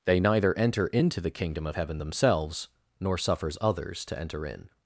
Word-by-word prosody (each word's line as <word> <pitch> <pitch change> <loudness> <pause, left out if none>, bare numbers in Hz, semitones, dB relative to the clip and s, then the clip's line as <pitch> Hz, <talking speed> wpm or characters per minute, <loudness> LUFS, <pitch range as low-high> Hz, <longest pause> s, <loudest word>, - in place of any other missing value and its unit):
They 90 0 +5
neither 105 -1 +4
enter 115 -3 +2
into 160 +8 +2
the - - -2
kingdom 80 -4 -4
of 75 - -6
heaven 80 -3 -4
themselves 75 +1 +1 0.3
nor 95 -1 0
suffers 80 -2 -1
others 110 -1 -1
to - - -7
enter 75 -1 -7
in. 75 - -10
90 Hz, 185 wpm, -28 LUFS, 80-105 Hz, 0.3 s, They